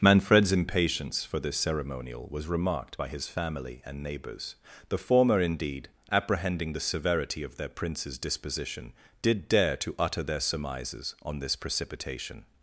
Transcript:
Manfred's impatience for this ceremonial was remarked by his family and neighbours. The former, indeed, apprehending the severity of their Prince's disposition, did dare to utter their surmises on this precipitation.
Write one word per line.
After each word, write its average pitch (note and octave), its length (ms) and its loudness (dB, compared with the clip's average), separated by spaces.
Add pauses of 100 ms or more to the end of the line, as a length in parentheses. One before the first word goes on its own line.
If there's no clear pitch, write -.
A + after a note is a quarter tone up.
Manfred's G2 480 8
impatience F2 720 0
for - 160 -4
this C#2+ 180 -4
ceremonial C2 720 -4
was D2+ 160 -6
remarked E2+ 500 -2
by C#2+ 140 -6
his D2 180 -8
family C#2 580 -6
and C#2+ 160 -8
neighbours. C#2 540 -8 (320)
The G2 100 0
former, B2 440 6
indeed, D2+ 480 -2 (200)
apprehending F2+ 640 0
the D2+ 80 -6
severity D#2+ 640 0
of C2+ 140 -10
their D2+ 100 -6
Prince's D#2 500 -6
disposition, C#2+ 760 -6 (280)
did A2+ 280 2
dare F2+ 260 6
to - 240 -6
utter E2 240 0
their D2 160 -2
surmises C2+ 840 -6
on D2+ 180 -6
this C2+ 160 -4
precipitation. - 880 -8 (180)